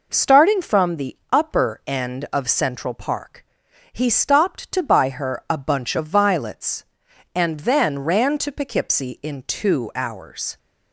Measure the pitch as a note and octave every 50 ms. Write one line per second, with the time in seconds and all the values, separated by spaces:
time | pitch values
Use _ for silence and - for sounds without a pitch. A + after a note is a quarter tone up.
0 | _ _ - - - - C4+ C#4 D#4+ G4 G#4+ G4 - - A3+ G3+ F#3 F3 E3+ D3
1 | C#3 C3 - _ _ _ - C#4+ D#4+ - - F3 C3 A2+ G#2+ - _ - C#3 C3
2 | B2+ B2 B2+ C3 C3+ - - C#3+ C3 B2 - - D#3 C3 B2+ - - C3 A#2 -
3 | - - B2 G#2 - - - - _ _ _ _ _ _ _ _ _ _ - -
4 | B3+ A#3+ - - - - C#4 C#4+ E4+ F#4+ - - - _ - F#4 D#4 - F#3 D3+
5 | C3 C3+ C3+ B2+ D3 C3 B2+ - _ _ D#3 D3 C3+ - D3+ C3+ B2 - - C#3+
6 | D#3 D3+ E3+ G3+ G3+ G3+ F#3+ D3+ A#2+ G#2+ - _ - - - - _ _ _ _
7 | _ _ _ - - _ _ F#3 F3 E3 D#3 D3 D3+ A3 C4+ D4+ A#3+ D#3 C#3 C#3
8 | C3+ D3+ F3+ G#3 B3 C#4 D4+ C#4+ - - - - C#4+ - - F#3 - - - -
9 | C3+ B2+ - _ - D#3 C#3+ C3+ B2+ - - - - G#3 E3+ C3+ A#2 G2+ - B2
10 | B2+ A#2+ A2+ F#2+ E2 D2+ - - - - - _ _ _ _ _ _ _